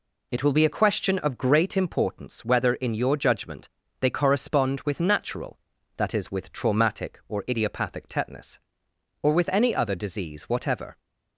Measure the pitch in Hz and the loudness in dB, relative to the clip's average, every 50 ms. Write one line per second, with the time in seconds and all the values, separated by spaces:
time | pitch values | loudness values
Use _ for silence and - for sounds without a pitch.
0 | _ _ _ _ _ _ 127 120 135 147 131 151 156 151 - - 220 - - - | _ _ _ _ _ _ -4 0 0 2 4 4 4 2 4 4 2 2 2 2
1 | - - 190 185 - 147 123 - - 127 139 156 175 185 - 190 190 - - 139 | 0 0 0 0 0 -2 -2 0 2 4 4 4 4 2 0 0 0 0 0 0
2 | 110 92 - - 71 - - - - 113 123 123 127 123 123 - 127 120 110 107 | 0 0 -2 -6 -14 -10 -10 -8 0 2 2 4 4 2 0 2 -2 -2 0 0
3 | 120 131 147 143 - 131 117 - - - 76 64 - _ _ _ _ _ _ _ | 0 0 0 2 2 0 0 0 -4 -10 -10 -12 -12 _ _ _ _ _ _ _
4 | - 131 - - 147 135 139 139 - - - 143 131 131 139 131 - 147 143 - | -2 0 0 2 2 2 2 2 0 0 2 2 2 2 -2 -2 -2 -4 -2 0
5 | 165 185 208 - - - - 87 67 - - _ _ _ _ _ _ _ _ - | 2 0 0 0 -2 -6 -8 -8 -8 -10 -12 _ _ _ _ _ _ _ _ -4
6 | 107 95 - 107 92 - 98 95 - - - - - 117 104 107 113 110 - - | -2 0 0 -2 -2 -2 -4 -6 -6 -6 -10 -2 0 2 2 4 2 2 0 -4
7 | 87 80 - - _ _ 107 104 - - 123 113 107 101 - - 113 90 - - | -8 -8 -10 -16 _ _ -6 -6 -4 -2 -2 0 0 -2 -2 -4 -6 -4 -6 -12
8 | - _ - 147 - - 69 - - - - - _ _ _ _ _ _ _ _ | -12 _ -4 -4 -4 -4 -10 -14 -10 -12 -12 -12 _ _ _ _ _ _ _ _
9 | _ _ _ _ - 151 151 170 170 - - 208 240 247 - 135 123 92 98 87 | _ _ _ _ 0 2 2 2 2 2 2 2 2 2 2 0 0 -2 -2 -4
10 | 104 95 - 107 90 78 73 76 - _ 117 123 - 143 127 - - - - _ | -2 -4 -4 -4 -4 -6 -8 -10 -4 _ -2 -2 0 -2 -4 -4 -4 -14 -14 _
11 | _ _ _ _ _ _ _ | _ _ _ _ _ _ _